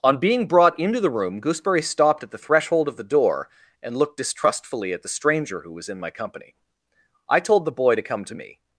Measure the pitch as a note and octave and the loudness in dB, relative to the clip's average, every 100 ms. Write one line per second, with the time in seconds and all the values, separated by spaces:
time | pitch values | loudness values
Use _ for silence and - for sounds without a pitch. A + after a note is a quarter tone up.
0 | C3 C3+ F3+ B3 G#3 F3 E3+ E3 F#3 A#3+ | 2 2 0 0 4 6 6 4 -2 0
1 | F#3 A2+ F#2 G2+ C#3 E3+ G3 F3 D#3 - | 0 0 -4 -4 -4 -2 0 0 0 2
2 | D3+ D3+ A#2 - - D#3 - E3 D3 A#2 | 4 2 -6 -14 2 2 2 0 0 -6
3 | G2+ D3 A2 C#2 C#2+ _ _ _ - A#2+ | 0 2 2 0 -6 _ _ _ -10 -2
4 | D3 - B2 - G2+ - - B2 F#2+ F2 | -2 -2 -8 0 -2 -2 -8 -6 -4 -6
5 | - - D3 D#3 C3+ F#2 E2 E2 F2 F#2+ | -8 -2 0 0 -4 -10 -12 -14 -12 -10
6 | E2+ - A2 - - _ _ _ _ _ | -10 -8 -10 -10 -20 _ _ _ _ _
7 | _ _ - E3 F3+ G#3 D#3 C3 B2+ A2 | _ _ 0 0 4 2 2 0 2 2
8 | - A2 G2 - - _ _ | -2 -8 -6 -14 -16 _ _